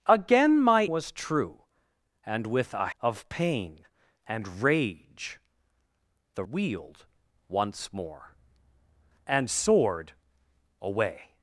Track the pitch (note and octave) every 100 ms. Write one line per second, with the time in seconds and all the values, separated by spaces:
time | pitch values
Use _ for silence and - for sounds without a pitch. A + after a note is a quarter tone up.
0 | - G#3+ F#3 B3 D4+ D4+ B3+ A3+ G#3 D#3+
1 | - - - D#3 F#2 - _ _ _ _
2 | _ _ - A2 G#2+ B2 B2 G#2+ F#2+ -
3 | A#2+ A2 - - E3+ C3+ F2 D#2 _ _
4 | _ _ - A2 G#2+ F2+ C3 D#3+ A#2+ E2
5 | _ - - - _ _ _ _ _ _
6 | _ _ _ - F#2+ D#3+ G3 F#2 D2+ -
7 | _ _ _ _ _ F#2+ G#2 - - G2
8 | E2 D2 - _ _ _ _ _ _ _
9 | _ _ - C#3 B2 - - G#3+ A2 E2+
10 | D#2+ _ _ _ _ _ _ _ G2 G2+
11 | G#2 - - _